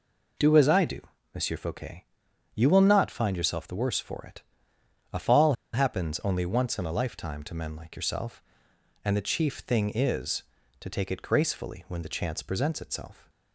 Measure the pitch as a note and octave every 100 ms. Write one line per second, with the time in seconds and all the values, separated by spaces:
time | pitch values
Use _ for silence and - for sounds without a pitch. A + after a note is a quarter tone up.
0 | _ _ _ _ D3+ D3+ C3+ F#3 D#3 -
1 | - _ _ E2+ - D#2+ E2+ - D2 E2
2 | _ _ _ _ _ - B2+ F#3+ G3 G#3
3 | C#3 - A2 F#2 E2+ E2+ - F#2 B2+ -
4 | - - - - _ _ _ _ _ _
5 | _ - - B2+ D#3 B2 _ A#2+ C3+ G2+
6 | E2+ D2+ G2+ F2+ F2 A2+ B2+ - E2+ F2+
7 | B2+ - D#2+ D2 D2 E2 D#2+ D#2 D#2+ -
8 | - E2+ - - _ _ _ _ _ _
9 | - G2+ G2 - D#3 - - A#2 G#2 A2
10 | C3+ D2+ B1 - - _ _ _ - -
11 | F#2+ F#2+ - A#2+ E3 - - - - F2
12 | D#2+ - E2+ D#2+ - F#2+ D3 D#3 - -
13 | - - _ _ _